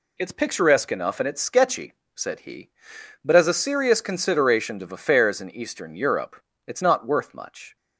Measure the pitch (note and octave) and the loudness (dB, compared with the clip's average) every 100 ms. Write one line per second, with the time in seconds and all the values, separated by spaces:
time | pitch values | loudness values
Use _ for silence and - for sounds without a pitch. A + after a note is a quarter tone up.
0 | _ _ F#3 - D4 - E3 C#3 - G2+ | _ _ -10 -4 -4 2 4 4 2 -4
1 | F2 - C3+ - - B3 B3+ - - _ | -4 -2 -6 -4 0 2 2 0 -10 _
2 | _ - - - - B1 - _ - - | _ -10 -8 -8 -12 -16 -18 _ -20 -20
3 | - - C3+ E3+ E3 - C#4 C#4+ C4 A3 | -20 -10 4 4 6 -2 -2 -2 2 0
4 | - F3+ - D#3+ C3 A2+ - G#2 F2+ F2+ | 0 -4 0 2 4 2 0 -8 -10 -8
5 | - C3+ A2 G2 F#2 A2+ A2 - E2 D#2+ | 2 4 4 0 -12 -12 -12 -12 -14 -6
6 | C3+ F#2 B1 - _ _ - A#2 F3+ D3 | -2 -2 -4 -14 _ _ -14 -4 0 0
7 | A2+ C#3 - - - - - _ _ | 0 -4 -4 -18 -18 -18 -20 _ _